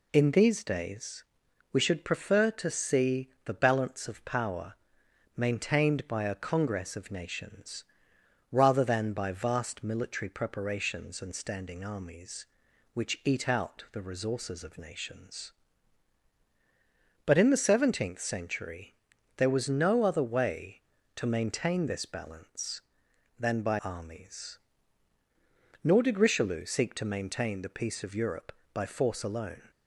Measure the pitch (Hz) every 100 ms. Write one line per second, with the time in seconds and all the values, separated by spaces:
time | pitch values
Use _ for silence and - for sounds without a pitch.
0 | _ 151 147 185 226 208 - 90 87 104
1 | - - _ _ _ _ _ 135 - 160
2 | - 160 - 202 220 220 - - - 135
3 | 131 131 131 _ - 101 131 135 127 -
4 | - 107 - 127 113 87 87 - _ _
5 | _ _ _ - 120 120 - 147 151 143
6 | - 110 104 98 - 165 147 98 92 107
7 | - 95 87 - - 98 - - - _
8 | _ _ _ _ _ 120 135 131 123 113
9 | 110 104 98 95 120 123 117 - 107 113
10 | 123 - 98 - 117 - 101 104 - 87
11 | 85 - 95 - - 98 92 87 98 104
12 | 87 82 90 - - _ _ _ _ -
13 | 113 - 139 131 - 120 87 - - 110
14 | 95 90 107 120 - 87 82 - 80 -
15 | - 92 90 - - _ _ _ _ _
16 | _ _ _ _ _ _ _ _ _ _
17 | _ _ - 151 240 277 - 214 277 -
18 | 95 90 - 98 87 - 85 85 - _
19 | _ _ _ - 131 131 127 139 170 240
20 | 208 165 120 120 120 82 90 - _ _
21 | _ - 120 113 113 - 170 180 151 90
22 | - 87 80 80 - - - - _ _
23 | _ _ _ _ 117 117 107 107 95 87
24 | 82 82 90 - - - _ _ _ _
25 | _ _ _ _ _ _ _ - 147 202
26 | 254 196 220 - 104 82 87 - 120 -
27 | 107 101 95 - 117 98 95 - 117 -
28 | 98 101 113 82 - - _ - 98 -
29 | 127 - 104 113 101 82 - _